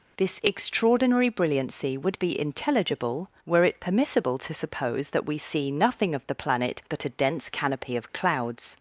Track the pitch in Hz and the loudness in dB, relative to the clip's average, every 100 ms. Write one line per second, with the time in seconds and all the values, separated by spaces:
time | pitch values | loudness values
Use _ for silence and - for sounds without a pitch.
0 | _ - 190 - - - - - 226 240 | _ -2 -2 2 0 0 -4 2 4 6
1 | 254 247 247 220 165 139 131 - 139 135 | 4 4 2 2 2 2 0 -2 -2 0
2 | 160 185 180 - 151 - - 269 175 143 | -2 0 -2 0 -2 -2 0 2 0 -2
3 | 120 131 185 _ - 170 175 - 175 196 | -2 -2 -6 _ 0 4 4 2 0 2
4 | 294 254 127 127 - 156 156 - 127 117 | 4 2 0 -2 -4 -4 -4 -2 -2 -2
5 | 143 - - 151 - 156 139 143 226 - | -2 -2 -2 -4 -2 -2 -2 2 2 2
6 | 196 147 - 135 147 123 123 - _ 151 | -2 -2 -4 -4 0 0 0 -4 _ -6
7 | 151 - 139 160 - - 143 135 - 123 | -6 0 -2 0 -6 -2 -2 -2 -4 -6
8 | - - 180 147 120 117 - - | -6 -2 0 0 -4 -6 -10 -10